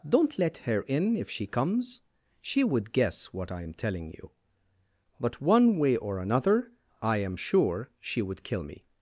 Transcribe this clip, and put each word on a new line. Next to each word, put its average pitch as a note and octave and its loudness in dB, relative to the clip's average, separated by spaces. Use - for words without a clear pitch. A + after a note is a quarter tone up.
Don't C#4 2
let E3+ 0
her G#2+ 0
in F3+ 0
if C#3+ -4
she - -6
comes; F#3+ -2
she - 0
would B2+ 0
guess A2+ 0
what F#2 -8
I F2 -6
am E2 -8
telling E2+ -4
you, - -16
but A#2+ -4
one A3 6
way C#3+ 4
or G2+ -4
another C#3 2
I A2 2
am F#2+ -2
sure A2+ 0
she - -4
would F#2+ -6
kill F#2 -4
me.' D2 -12